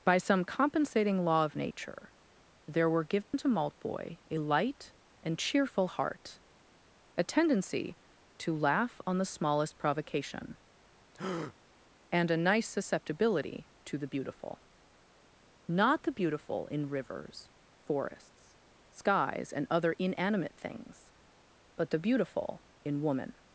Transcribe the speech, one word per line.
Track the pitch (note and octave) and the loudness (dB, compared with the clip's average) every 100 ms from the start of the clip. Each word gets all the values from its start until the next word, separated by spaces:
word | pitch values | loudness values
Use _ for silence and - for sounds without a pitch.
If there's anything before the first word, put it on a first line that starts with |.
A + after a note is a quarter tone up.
By | - F3+ | 6 4
some | - F#3+ | 4 2
compensating | F3 - D4 E4 D4 A3+ G#3 F#3+ | 2 0 2 2 2 2 2 2
law | E3+ D#3+ | 4 4
of | D#3 | 2
Nature, | D3 C#3+ - - - - - - - - - | 0 -6 -6 -12 -14 -18 -20 -20 -20 -20 -18
there | - D#3+ E3 | -4 2 2
were | E3 | 2
given | D#3 G3 - C#4 | 0 -2 -2 -2
to | C#4+ | 2
Maltboy | G3+ D3+ - - - - E3+ - | 2 0 -4 -6 -6 -8 -12 -6
a | D#3+ | -4
light | D3+ D3 A#3+ - - - _ - | 2 2 2 -4 -18 -20 _ -8
and | E3 D#3+ | -4 -4
cheerful | - C#4 C4+ - F#3 | 0 2 2 0 0
heart, | - C#3+ - - - - - - - - _ _ - | 0 -4 -4 -16 -20 -20 -20 -20 -20 -20 _ _ -2
a | |
tendency | F3+ D4 E4 A3 - - - E3+ - - - - | 0 2 4 2 2 -4 -6 -10 -20 -20 -20 -8
to | - D#3 | -4 2
laugh | D3 E3 A#3+ - - | 4 4 0 -4 -2
on | F#3 | -2
the | F#3+ | -2
smallest | - D3+ D3 D3+ - | -2 0 2 0 0
provocation, | D3+ C#3+ - D3 - - - - - - - - - - F#3+ E3+ D3+ - - _ - - - | 0 0 -2 -6 -4 -10 -12 -16 -20 -20 -20 -20 -20 -10 -6 -4 -8 -12 -20 _ -20 -20 -4
and | F3 E3+ | 0 2
a | E3 | 4
nice | F3 G#3+ A3 | 4 2 0
susceptibility | - - D#3+ - D#3 A3+ E3+ - - - - | -6 -2 -4 -4 0 2 2 -2 -10 -16 -20
to | - D3 | -8 -6
the | C#3+ | -4
beautiful. | C#3 B2+ - G1+ G1+ - - - _ _ _ _ _ - _ - | -6 -6 -10 -12 -12 -18 -20 -20 _ _ _ _ _ -20 _ -4
Not | E3+ A3+ D#4+ | 2 4 2
the | - | -2
beautiful | B3+ E3+ D3+ - G#2 - | 0 -2 -2 -4 -6 -4
in | D3 C#3+ | -4 -2
rivers, | C#3 B2+ - - - - - _ _ | -4 -6 -10 -12 -18 -20 -20 _ _
forests, | - C#3+ - - - - - - - - - | -4 -2 -2 -8 -20 -20 -20 -20 -20 -20 -20
skies, | - - G3 C#3 - - | -4 2 2 2 -2 -6
and | - - | -6 0
other | E3+ E3 | 2 2
inanimate | - F#3 - F#3 G#3+ - - | 0 -2 0 0 0 -2 -8
things, | - - - - - - - - - - _ - | -10 -10 -16 -20 -20 -20 -20 -20 -20 -20 _ -6
but | E3 | -2
the | D#3+ | 0
beautiful | G#3 B3+ F3 - - - - - D3 | 2 2 0 -2 -6 -10 -18 -10 -4
in | C#3+ | -2
woman. | D3+ C3+ - - _ | 0 -2 -4 -12 _